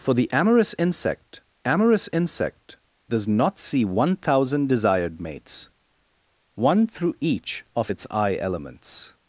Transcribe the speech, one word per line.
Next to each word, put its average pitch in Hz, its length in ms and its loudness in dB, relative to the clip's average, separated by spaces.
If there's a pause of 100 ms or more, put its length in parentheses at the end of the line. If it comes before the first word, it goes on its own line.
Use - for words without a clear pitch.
For 131 140 2
the 120 180 0
amorous 208 460 4
insect - 600 -2 (240)
amorous 202 480 2
insect - 640 -4 (320)
does 107 180 0
not 120 320 2
see 123 260 2
one 120 300 2
thousand 139 520 0
desired 95 540 2
mates, - 480 -10 (840)
one 180 320 2
through - 320 -4
each - 440 -4 (120)
of 113 160 -2
its - 200 -6
eye 104 280 0
elements. 76 800 -8 (140)